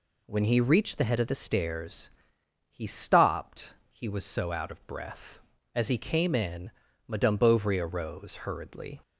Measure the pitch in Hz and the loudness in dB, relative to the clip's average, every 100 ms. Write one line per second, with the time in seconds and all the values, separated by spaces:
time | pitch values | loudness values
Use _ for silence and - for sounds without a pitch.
0 | _ _ - 104 104 120 120 175 - - | _ _ -4 0 2 2 4 2 2 -2
1 | 113 120 120 135 - 104 82 82 82 - | 0 0 0 0 0 0 -2 -6 -4 -4
2 | - _ _ _ _ _ _ _ 110 - | -4 _ _ _ _ _ _ _ 2 2
3 | - 175 123 80 - - - - _ _ | 6 6 6 2 -6 -10 -10 -14 _ _
4 | 113 101 - - 87 85 82 - - 71 | -6 0 2 2 0 -4 -6 -12 -12 -10
5 | 78 - - - _ _ _ 123 113 123 | -10 -14 -16 -18 _ _ _ 0 2 0
6 | - 160 175 131 90 87 90 _ _ _ | -2 -2 0 -2 -4 -8 -12 _ _ _
7 | - 107 117 104 117 117 101 95 85 87 | -10 0 2 4 4 4 2 -2 -2 -4
8 | 78 78 - - - 78 82 - 98 139 | -6 -10 -8 -8 -6 -8 -10 -12 -12 -14
9 | _ | _